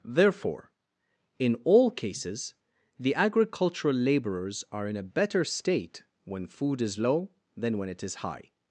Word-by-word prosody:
Therefore 190 +10 +2 0.7
in 120 -3 +2
all 240 - +8
cases 105 - -6 0.5
the 130 +2 +1
agricultural 185 - +2
laborers 105 -7 0
are 105 0 -5
in 105 - -4
a 100 - -6
better 190 - +1
state 160 - -2 0.2
when 95 -2 -8
food 140 +2 -3
is 105 -3 -2
low 155 - +1 0.3
than 115 -2 -1
when 95 -1 -5
it 90 -1 -11
is 95 -3 -5
high. - - -9
125 Hz, 145 wpm, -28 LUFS, -, 0.7 s, all